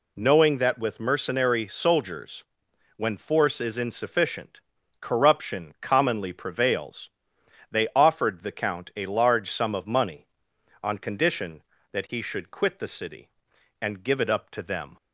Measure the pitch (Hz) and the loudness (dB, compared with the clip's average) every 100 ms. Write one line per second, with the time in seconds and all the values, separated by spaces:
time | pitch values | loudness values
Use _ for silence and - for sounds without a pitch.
0 | _ - 110 156 156 135 123 123 110 - | _ -2 4 6 6 4 0 0 -4 -2
1 | 117 139 - 131 127 117 104 - 170 165 | -2 -2 -2 0 2 0 -4 0 2 2
2 | 104 78 53 - _ _ _ _ _ - | 0 -12 -12 -20 _ _ _ _ _ -6
3 | 110 101 - 156 147 - 117 110 120 - | -4 -4 0 2 4 2 -4 -4 -4 -6
4 | 107 - 165 - - - _ _ _ _ | -2 0 0 -2 -14 -20 _ _ _ _
5 | - 120 143 151 - 95 78 _ - 135 | -2 4 6 4 -2 -8 -8 _ 2 2
6 | 139 110 95 87 95 85 127 95 71 - | 4 0 -4 -6 -10 0 0 0 -4 -16
7 | - _ _ _ _ _ - 110 110 135 | -18 _ _ _ _ _ -6 -2 2 6
8 | 156 156 117 90 98 - 107 87 90 - | 4 4 -2 -2 -10 -4 -4 -4 -8 -8
9 | 95 104 120 117 101 - 113 101 92 123 | -4 2 2 2 -2 -4 -2 -2 -2 -2
10 | 104 73 _ _ _ _ _ _ 101 104 | -2 -6 _ _ _ _ _ _ -6 -4
11 | - 101 165 - 87 78 _ _ _ 101 | -6 -2 -2 0 -8 -10 _ _ _ -8
12 | - 120 107 104 85 - 196 _ - - | -6 -8 -6 -8 -10 -4 -4 _ -8 -8
13 | 87 65 - _ _ _ _ _ 107 98 | -10 -12 -20 _ _ _ _ _ -8 -6
14 | 101 135 107 107 _ - 87 90 73 87 | -2 0 0 -2 _ -12 -8 -8 -8 -18
15 | _ | _